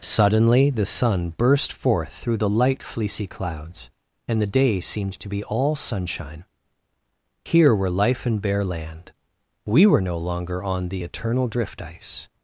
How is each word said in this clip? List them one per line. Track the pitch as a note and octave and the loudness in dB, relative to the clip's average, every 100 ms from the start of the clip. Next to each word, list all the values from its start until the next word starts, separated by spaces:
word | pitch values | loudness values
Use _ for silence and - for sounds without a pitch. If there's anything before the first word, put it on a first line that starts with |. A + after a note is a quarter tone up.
Suddenly | - - G2+ G#2+ A2+ B2 C#3+ | 2 4 4 6 4 4 4
the | A#2+ G2+ | 2 0
sun | - A#2+ F#2+ F2 | 2 2 0 -2
burst | - B2 C#3 - | 0 2 2 0
forth | - C3 F#2 D#2 | -2 0 0 -2
through | - A#2+ A2+ | -8 -4 0
the | G#2 | 2
light | G#2+ B2+ C3+ | 2 2 0
fleecy | - - G#2 - G2+ | -6 -4 -4 -4 -6
clouds, | - F2+ D#2 D#2+ - - _ _ _ - | -6 -6 -6 -10 -14 -16 _ _ _ -4
and | A2+ | -2
the | G2+ | 0
day | C3 C3+ G2 | 2 2 0
seemed | - G#2+ G2 - | -2 -2 -4 -6
to | G2 | -6
be | G2+ | -6
all | G2+ A2 C#3 | -4 -2 -2
sunshine. | D3+ - G2+ F2+ - D#2 D#2 - _ _ _ _ _ _ _ _ _ | -2 -2 -2 -4 -6 -10 -14 -16 _ _ _ _ _ _ _ _ _
Here | - E3 D3+ | 0 4 6
were | G#2 F#2+ | 4 0
life | F2+ G#2+ B2+ | 2 2 2
and | B2 G#2+ | -2 -2
bare | G2 G2+ | 0 0
land; | F#2+ E2+ D#2 D#2+ - _ _ _ _ _ | -2 -4 -8 -12 -18 _ _ _ _ _
we | - A#2 | 0 4
were | G#3 C3 | 6 4
no | F#2 E2+ | 2 -2
longer | E2+ F2 F2 F2+ | -2 -4 -4 -4
on | G2 F#2 F2+ | -2 -2 -2
the | F#2+ | -4
eternal | F2+ - A#2 B2 B2 | -6 -6 -2 0 0
drift | A#2+ A2 - | -2 -4 -6
ice! | E2 E2 - - - _ | -12 -10 -10 -10 -12 _